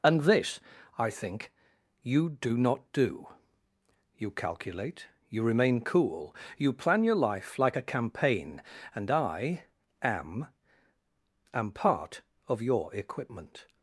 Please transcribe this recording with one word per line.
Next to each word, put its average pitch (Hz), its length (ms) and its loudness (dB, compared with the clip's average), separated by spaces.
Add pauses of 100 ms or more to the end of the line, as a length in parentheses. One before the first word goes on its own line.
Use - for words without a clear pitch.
And 156 180 6
this, 175 380 4 (380)
I 113 120 0
think, 104 420 -8 (500)
you 147 280 2
do 123 280 -2
not 123 340 2
do. - 360 0 (880)
You 104 140 -6
calculate, 95 760 -6 (220)
you 110 140 -2
remain 117 380 4
cool, 85 540 0 (220)
you 139 160 2
plan 190 300 2
your 226 120 2
life 104 440 -2
like 131 180 2
a 123 80 -2
campaign, 113 760 -2 (340)
and 101 160 -4
I 135 540 -2 (360)
am 98 460 -2 (1040)
am 110 180 -2
part 92 500 0 (260)
of 113 140 -2
your 113 340 -2
equipment. 101 720 -10 (180)